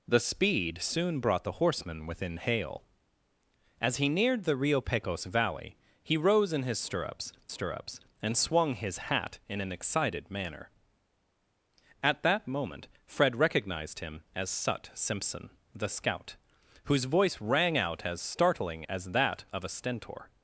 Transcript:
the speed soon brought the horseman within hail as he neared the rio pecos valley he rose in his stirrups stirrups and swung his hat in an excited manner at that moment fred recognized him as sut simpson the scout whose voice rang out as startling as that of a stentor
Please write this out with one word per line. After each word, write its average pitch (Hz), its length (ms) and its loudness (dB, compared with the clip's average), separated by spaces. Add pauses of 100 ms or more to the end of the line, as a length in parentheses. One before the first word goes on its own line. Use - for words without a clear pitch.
the 120 120 6
speed 117 640 0
soon 170 380 -2
brought 107 240 2
the 87 100 -4
horseman 80 520 0
within 85 320 -4
hail 104 460 -2 (960)
as 120 180 0
he 143 120 4
neared 214 340 2
the 151 140 2
rio 139 240 2
pecos 104 440 -2
valley 95 520 0 (260)
he 160 140 0
rose 196 360 4
in 139 100 0
his 123 160 -2
stirrups - 540 -6 (140)
stirrups - 540 -6 (200)
and 110 140 -2
swung 160 380 4
his 98 240 -4
hat - 400 -2 (100)
in 101 120 -4
an 95 120 -4
excited 90 560 -2
manner 92 420 -8 (1300)
at 143 220 2
that 190 240 2
moment 127 400 -4 (180)
fred 131 300 4
recognized 101 640 0
him 78 240 -8 (100)
as 95 160 -2
sut - 440 -2
simpson - 560 -6 (240)
the 107 140 -2
scout - 480 -4 (500)
whose 139 180 2
voice 170 360 2
rang 147 380 2
out 85 260 0
as 87 160 -2
startling 87 680 0
as 92 220 -4
that 110 420 2
of 95 100 -4
a 90 60 -6
stentor - 640 -8 (120)